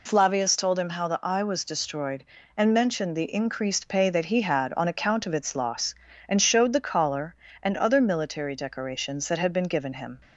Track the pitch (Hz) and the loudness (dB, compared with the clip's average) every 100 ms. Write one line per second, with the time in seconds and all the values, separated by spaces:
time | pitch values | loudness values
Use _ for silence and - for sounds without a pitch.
0 | - 214 190 196 190 - 185 185 175 170 | 2 4 4 4 0 0 2 0 -2 -2
1 | 170 165 180 190 208 180 - 151 - 151 | -2 -2 -2 -2 -2 -4 -6 -6 -6 -4
2 | 139 135 - - - - 214 226 247 - | -4 -6 -12 -20 -12 0 4 4 2 0
3 | 185 160 160 202 226 - 208 185 - 190 | -4 -2 -2 -2 -4 -2 -2 -2 -2 2
4 | 190 175 165 233 196 139 131 - 170 - | 2 2 2 0 2 0 0 0 -2 0
5 | 208 220 196 156 - 139 120 117 - - | -2 0 -2 -4 -4 -4 -4 -2 -6 -8
6 | - - - 202 - 226 240 277 - 175 | -20 -20 -2 2 4 4 4 2 0 0
7 | 151 139 156 - - - 196 196 226 277 | 2 0 -6 -12 -20 -6 -4 0 4 4
8 | 233 165 156 156 143 135 139 - 131 131 | 4 2 -2 -4 -6 -4 -6 -6 -6 -6
9 | - 143 - 165 180 180 180 165 135 127 | -6 -6 -2 0 0 0 0 -2 -2 -8
10 | 120 127 - | -12 -12 -20